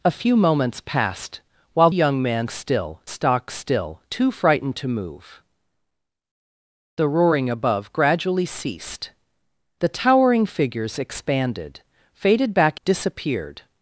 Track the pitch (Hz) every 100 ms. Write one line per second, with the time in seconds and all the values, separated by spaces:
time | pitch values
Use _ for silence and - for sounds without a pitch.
0 | 180 - 233 240 175 151 127 - - 147
1 | 104 92 - - _ _ _ 165 170 180
2 | 147 135 127 117 117 - - 120 80 80
3 | - - 143 123 - - - 123 80 78
4 | _ - 262 - 170 151 139 - 131 113
5 | 90 73 - - _ _ _ _ _ _
6 | _ _ _ _ _ _ _ _ _ -
7 | 151 156 175 151 127 120 123 101 104 -
8 | 143 170 185 185 180 - 143 85 - -
9 | - _ _ _ _ _ _ _ 170 -
10 | 247 262 262 233 208 - 135 117 110 -
11 | 131 - - 135 127 92 76 - _ _
12 | _ _ 196 220 262 190 156 - - 190
13 | 185 - 156 113 73 73 _ _